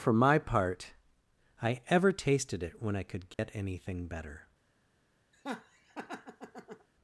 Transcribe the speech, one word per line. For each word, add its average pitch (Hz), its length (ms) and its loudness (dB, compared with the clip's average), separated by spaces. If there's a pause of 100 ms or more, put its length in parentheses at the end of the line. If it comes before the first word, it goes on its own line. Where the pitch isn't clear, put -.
for 131 100 4
my 131 280 6
part, 95 540 0 (680)
I 120 280 -2
ever 180 240 6
tasted 131 500 0
it - 180 -10
when 104 140 -2
I 95 80 -2
could 92 260 -10
get - 240 -6
anything 92 540 -6
better. 78 420 -12 (2500)